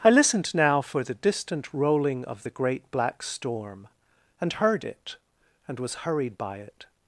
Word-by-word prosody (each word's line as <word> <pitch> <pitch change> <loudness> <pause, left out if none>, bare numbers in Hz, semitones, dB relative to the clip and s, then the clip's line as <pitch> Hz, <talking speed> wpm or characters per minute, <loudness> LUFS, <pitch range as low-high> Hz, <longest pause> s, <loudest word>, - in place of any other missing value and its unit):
I 225 - +11
listened 235 - +6
now 145 -3 +6
for 140 +1 -3
the 125 - -6
distant 175 -4 -1
rolling 145 -3 +2
of 105 - -11
the - - -7
great 130 -1 -2
black 120 -2 -1
storm, 105 -5 -7 0.5
and 175 -1 0
heard 215 0 +2
it, - - -10 0.5
and 125 -3 -8
was 125 0 -4
hurried 140 - -3
by 100 0 -7
it. 105 - -17
140 Hz, 170 wpm, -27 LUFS, 120-170 Hz, 0.5 s, I